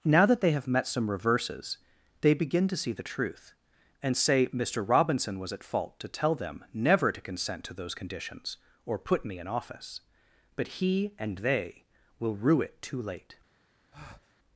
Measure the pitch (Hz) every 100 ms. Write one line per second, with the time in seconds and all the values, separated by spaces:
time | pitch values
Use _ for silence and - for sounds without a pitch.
0 | 156 156 202 240 180 147 131 127 - 127
1 | 107 98 110 120 - 67 - - _ _
2 | _ _ 151 147 143 170 185 175 - 107
3 | - - 107 - - _ _ _ _ _
4 | 135 123 - 135 127 123 120 120 101 127
5 | 160 131 - 95 92 98 - 104 80 _
6 | 101 - 156 160 85 73 - 110 127 190
7 | 123 98 - 92 - 87 - 92 87 -
8 | 90 87 - 82 - - _ _ - 107
9 | - 180 107 90 85 117 - - - -
10 | _ _ _ _ _ - 123 - 185 190
11 | 202 208 107 92 117 127 87 - _ _
12 | _ _ 113 104 120 156 92 _ - 127
13 | 104 90 _ - _ _ _ _ _ -
14 | - - _ _ _